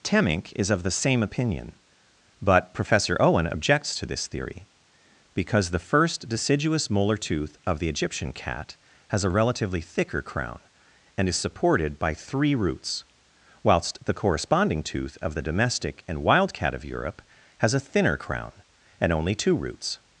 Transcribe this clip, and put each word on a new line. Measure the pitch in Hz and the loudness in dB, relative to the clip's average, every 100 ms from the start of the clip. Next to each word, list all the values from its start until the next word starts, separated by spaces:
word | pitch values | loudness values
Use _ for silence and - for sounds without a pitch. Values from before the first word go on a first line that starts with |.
Temminck | - 214 123 80 - | 2 2 4 0 -4
is | - 95 | -4 0
of | 98 | 0
the | 92 | 0
same | - 135 127 | 0 2 2
opinion; | 104 - 120 71 60 - _ _ _ _ _ _ | 0 0 -2 -2 -8 -16 _ _ _ _ _ _
but | 98 92 - | 4 4 4
Professor | - 104 107 - 90 | -6 2 2 2 4
Owen | 151 123 | 4 4
objects | 82 76 - 147 - | 0 -2 0 0 0
to | - | -8
this | 85 73 - | -6 -8 -6
theory, | 69 64 - - _ _ _ _ _ _ | -8 -8 -12 -18 _ _ _ _ _ _
because | - 92 104 87 | -6 0 2 2
the | 87 | -4
first | - 147 165 - 127 | 0 2 2 -2 -6
deciduous | 113 - 143 156 156 - | -4 0 0 2 -2 0
molar | 101 101 107 | 0 2 0
tooth | - 80 73 - - | -2 -4 -4 -6 -4
of | 80 | -2
the | 82 | -2
Egyptian | 73 - - 71 | -2 -4 -4 -8
Cat | - - 62 - - _ _ _ | -8 -8 -8 -10 -18 _ _ _
has | 107 | 0
a | 95 | 2
relatively | 95 113 120 104 90 | 4 2 0 -2 -4
thicker | - - - 76 | -4 -4 -2 -4
crown, | - - 60 58 _ _ _ _ _ - | -6 -6 -6 -10 _ _ _ _ _ -2
and | 92 | 0
is | |
supported | - - - 175 131 76 73 | 0 -4 0 2 4 0 -2
by | 82 | -4
three | 76 - 135 147 | -4 -6 -2 0
roots, | 135 92 65 - - - _ _ _ _ - | 2 0 -2 -8 -8 -10 _ _ _ _ 0
whilst | 110 87 - - | 4 4 4 -6
the | - | -4
corresponding | 98 104 78 - 160 202 80 | 0 2 2 2 2 2 0
tooth | - 69 67 - | -2 -6 -6 -6
of | 90 | -6
the | 78 | -4
domestic | 73 87 120 - 78 - - | -2 0 0 -2 -6 -6 -8
and | 76 | -2
wild | 76 156 196 | 2 4 2
Cat | - 80 | 0 -2
of | 65 | -2
Europe | 67 60 69 - _ - - _ | -8 -8 -8 -10 _ -20 -20 _
has | 117 | 0
a | 131 | 0
thinner | - 208 156 71 | 0 2 2 0
crown, | - 60 57 - _ _ _ _ | -4 -6 -8 -16 _ _ _ _
and | 85 | 2
only | 80 82 | 2 0
two | 107 190 | 0 2
roots. | 151 65 - - - _ _ | 0 -2 -8 -10 -10 _ _